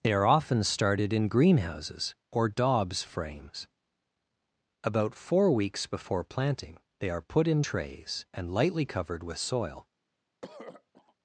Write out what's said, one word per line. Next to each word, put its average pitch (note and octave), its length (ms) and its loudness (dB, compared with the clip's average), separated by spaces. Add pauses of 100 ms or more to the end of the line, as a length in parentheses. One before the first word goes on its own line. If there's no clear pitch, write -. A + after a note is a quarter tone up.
They A2 100 4
are G2 120 4
often B2+ 380 4
started G2+ 500 2
in A2 140 2
greenhouses A2 880 2 (160)
or A2+ 180 0
daubs A2 540 0
frames. D2 640 -10 (1160)
About G#2+ 300 0
four F#3+ 380 2
weeks G#2 340 0
before F#2+ 380 -4
planting C3 560 -4 (200)
they G2 100 -4
are E2+ 120 -4
put E3 280 2
in D3+ 140 4
trays C#2+ 720 -6
and F2 200 -6
lightly C3 320 0
covered F2 380 -6
with E2+ 140 -8
soil. G#2 500 -6 (1400)